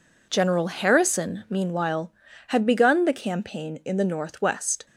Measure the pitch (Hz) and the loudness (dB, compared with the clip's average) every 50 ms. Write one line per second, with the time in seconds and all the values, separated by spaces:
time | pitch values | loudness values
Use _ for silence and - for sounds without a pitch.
0 | _ _ _ _ _ _ - 202 185 185 180 175 165 180 - - 196 185 233 311 | _ _ _ _ _ _ 0 0 2 2 2 0 0 -2 -4 -2 2 4 4 4
1 | 370 - - - 165 - - 196 220 _ 190 190 190 180 170 175 170 165 160 160 | 4 2 0 -2 -4 -6 -8 -10 -8 _ -4 -4 -2 -2 -2 -2 -2 -2 -2 -4
2 | 160 - _ _ _ - - - - - - 247 214 226 240 214 233 247 294 349 | -6 -8 _ _ _ -20 -20 -20 -8 -2 0 2 2 2 4 6 6 4 6 4
3 | 349 339 269 - - 202 180 180 208 - - 160 156 156 156 156 _ - 185 190 | 2 0 0 -2 -4 -4 -4 -4 -6 -6 -10 -10 -8 -8 -10 -10 _ -4 0 0
4 | 202 185 170 156 151 160 - - 208 175 - - - - - - - _ _ | 0 0 -2 -4 -6 -8 -6 -2 -2 -2 -2 -2 -4 -6 -6 -6 -8 _ _